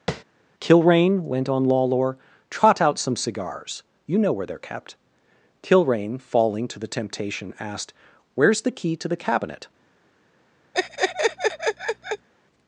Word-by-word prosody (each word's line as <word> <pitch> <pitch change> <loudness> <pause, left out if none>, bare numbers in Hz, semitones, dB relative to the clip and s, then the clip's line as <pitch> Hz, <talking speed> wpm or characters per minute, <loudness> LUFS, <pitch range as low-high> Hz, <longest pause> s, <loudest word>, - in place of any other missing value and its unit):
"Kilrain," 170 +3 +6
went 130 -4 -3
on 130 -1 +1
Lawlor, 130 0 +2 0.3
"trot 215 -3 +5
out 150 -3 +3
some 130 -3 -1
cigars. - - -6 0.2
You 175 +7 0
know 210 -3 +3
where - - -6
they're - - -9
kept." - - -12 0.7
Kilrain 125 - +3
falling 115 -2 0
to - - -11
the 110 - -8
temptation, 105 -4 -7
asked: 105 -2 -8 0.4
"Where's 220 0 +4
the 255 - -1
key 170 -7 -4
to 175 - -7
the 175 - -2
cabinet?" 170 - -3
130 Hz, 120 wpm, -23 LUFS, 115-175 Hz, 0.7 s, Kilrain